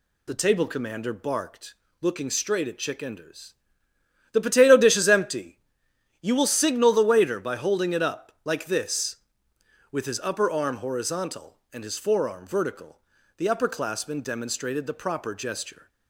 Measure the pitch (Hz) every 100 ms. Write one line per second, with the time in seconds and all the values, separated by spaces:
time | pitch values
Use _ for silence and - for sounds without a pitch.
0 | _ _ - 131 185 202 147 143 117 110
1 | 117 104 143 127 92 - - _ _ _
2 | 170 175 135 - - 208 135 95 - 135
3 | 139 101 80 - - _ _ _ _ _
4 | _ _ _ 226 226 247 262 254 220 208
5 | 185 202 - 117 85 _ _ _ _ _
6 | _ _ 180 254 269 - 311 247 233 220
7 | 214 226 156 107 123 123 160 196 180 170
8 | 160 - - _ 151 160 160 175 104 -
9 | - - _ _ _ _ _ _ _ 139
10 | 135 120 190 190 208 156 143 120 127 127
11 | 113 170 175 - 78 _ _ 120 107 -
12 | 202 214 127 92 92 196 156 - 82 -
13 | _ _ _ _ 180 226 247 - 120 113
14 | - 147 131 117 117 - 127 139 139 -
15 | 190 160 113 104 120 107 - - _ _